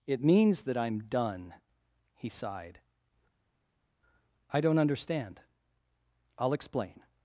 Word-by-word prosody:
"It 135 -2 -2
means 195 +3 +6
that 130 -1 -3
I'm 115 -2 -2
done," 105 -7 -4 0.6
he - - -9
sighed. 90 -3 -9 1.7
"I 140 - +2
don't 160 0 +4
understand." 145 - -1 1.0
"I'll 130 +2 0
explain. 130 -8 -5
125 Hz, 100 wpm, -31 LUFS, 105-150 Hz, 1.7 s, means